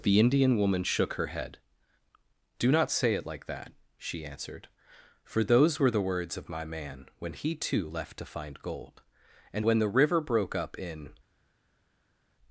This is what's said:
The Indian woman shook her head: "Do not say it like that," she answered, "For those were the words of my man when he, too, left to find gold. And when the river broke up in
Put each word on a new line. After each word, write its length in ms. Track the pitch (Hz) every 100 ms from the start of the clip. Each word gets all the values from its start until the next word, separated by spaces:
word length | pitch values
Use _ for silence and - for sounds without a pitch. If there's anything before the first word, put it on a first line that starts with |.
The 160 | 98 101
Indian 380 | 117 139 131 113
woman 260 | 101 92
shook 300 | 90 - 92
her 140 | - 78
head: 320 | 82 - - _ _ _ _ _ _ _ _ _ _
"Do 140 | 123
not 180 | 156 147
say 240 | - 120
it 140 | 98 78
like 180 | 78
that," 260 | - 71 - - _ _
she 260 | - 82
answered, 420 | 76 71 - 76 - _ _ - - _
"For 200 | _ 113
those 360 | 113 120 160 147
were 120 | 135
the 100 | 110
words 360 | 95 90 87 -
of 120 | 82
my 160 | 80
man 420 | 80 80 73 65 - _
when 140 | 85
he, 200 | 82 151
too, 340 | 160 - 117
left 320 | 80 82 78 -
to 60 |
find 380 | 85 - 76 71
gold. 400 | 87 76 - - _ _ _ - -
And 140 | 104
when 140 | 107 113
the 100 | 107
river 320 | 110 151 170
broke 340 | 147 117 95
up 240 | 92 80 -
in 360 | 90 78 73 - _ _ _ _ _ _ _ _ _ _ _ _ _